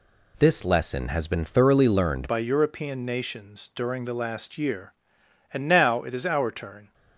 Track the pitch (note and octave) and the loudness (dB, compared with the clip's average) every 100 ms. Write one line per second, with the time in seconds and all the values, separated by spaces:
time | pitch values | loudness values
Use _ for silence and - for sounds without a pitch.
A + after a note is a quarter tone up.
0 | _ _ _ - D3+ - F2+ F2 - C#2 | _ _ _ 2 4 4 2 2 2 -2
1 | B1+ D#2+ D#2+ F2 D#2 - C3 C#3 C3 G2 | -2 -4 -2 -2 0 4 4 6 4 4
2 | E2+ C2+ - A#2 A#2 C#3 D3+ - D3 C3 | 2 -2 -4 -4 -2 0 0 -2 -10 -8
3 | B2 B2 B2 A#2 G2+ G#2 - - B2 B2+ | -6 -4 -6 -10 -14 -14 -12 -6 -6 -4
4 | A#2+ A#2+ A#2 A2 - - D3 G2 G2 _ | -6 -4 -4 -6 -10 -6 -4 -4 -10 _
5 | _ _ _ _ _ C#3 C#3+ F3+ C#3 A#2 | _ _ _ _ _ -8 2 4 4 2
6 | B2+ B2 E3+ D3+ A#2+ - G#2 G2+ G#2 _ | -4 -6 -4 -2 -2 -6 -14 -16 -20 _
7 | _ | _